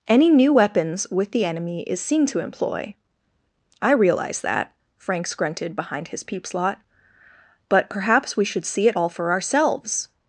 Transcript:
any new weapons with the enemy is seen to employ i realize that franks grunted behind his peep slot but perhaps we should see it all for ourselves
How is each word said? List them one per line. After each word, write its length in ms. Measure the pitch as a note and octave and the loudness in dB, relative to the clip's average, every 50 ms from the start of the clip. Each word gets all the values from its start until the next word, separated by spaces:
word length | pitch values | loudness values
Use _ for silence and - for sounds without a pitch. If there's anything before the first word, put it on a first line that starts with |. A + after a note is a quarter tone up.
| _ | _
any 220 | - A3 B3 D#4 E4+ | 4 4 6 6 6
new 240 | D#4 C4 B3+ C#4+ | 6 6 6 6
weapons 560 | D4 B3 G#3 G3+ - F3+ D#3+ D#3+ D#3+ G3 - - | 6 4 4 4 2 -2 -2 -2 -6 -8 -8 -4
with 200 | F#3+ F#3 G3+ G3+ | -2 -4 -4 -2
the 140 | - A#3+ G3+ | -2 -2 -2
enemy 380 | E3+ E3 E3 E3+ E3+ F3 E3+ - | -2 -4 -6 -6 -6 -6 -8 -6
is 180 | - F#3 F#3 | -6 -8 -8
seen 240 | - - D4 D#4 D4 | -2 0 2 2 2
to 120 | C#4 - E3 | 2 0 -4
employ 560 | D3+ - - - - - - E2 - G#3 G3+ _ _ _ _ _ _ _ _ _ _ _ _ _ _ _ _ _ | -6 -6 -4 -4 -4 -4 -2 -6 -8 -10 -14 _ _ _ _ _ _ _ _ _ _ _ _ _ _ _ _ _
i 120 | - A3+ | 0 2
realize 480 | C#4+ A#3+ G#3 F3+ D#3+ - - - - - | 4 4 4 2 2 0 -4 -6 -8 -6
that 320 | - - G#2+ G#2+ - _ _ _ _ _ _ | -4 -4 -2 -2 -4 _ _ _ _ _ _
franks 380 | _ - - F#3 E3+ F3 - - | _ -6 -6 -4 -4 -6 -8 -4
grunted 400 | - F3 D3+ D#3+ - E3+ E3+ E3 | -4 -4 -4 -4 -6 -8 -6 -6
behind 340 | - - - - C#3+ E3 - | -8 -8 -8 -10 -10 -10 -10
his 140 | - - | -12 -14
peep 240 | - - G#3 F#3 - | -10 -8 -10 -10 -8
slot 320 | - - F3 F3+ F#3+ - _ _ _ _ _ _ _ _ _ _ _ _ - _ _ _ _ _ _ | -8 -6 -2 -2 -4 -4 _ _ _ _ _ _ _ _ _ _ _ _ -20 _ _ _ _ _ _
but 200 | G3 F#3+ - - | 2 2 2 2
perhaps 480 | - G3+ F#3+ A3 A3 B3+ C4 - - | -8 -6 0 2 2 2 2 0 -2
we 80 | A#3 G3 | -2 -2
should 200 | - - F#3+ - | -2 -2 -6 -6
see 220 | - - G3+ G3+ | -4 -4 2 2
it 100 | A#3 - | 2 2
all 140 | F3 E3+ F3 | 2 -2 -2
for 220 | - - E3+ E3+ | -4 -4 -2 -2
ourselves 800 | F3 F#3+ - - - C#4+ D#4 B3+ - - _ G#3 - - - _ _ _ _ | -2 -2 -2 0 0 2 2 2 0 -2 _ -6 -6 -6 -8 _ _ _ _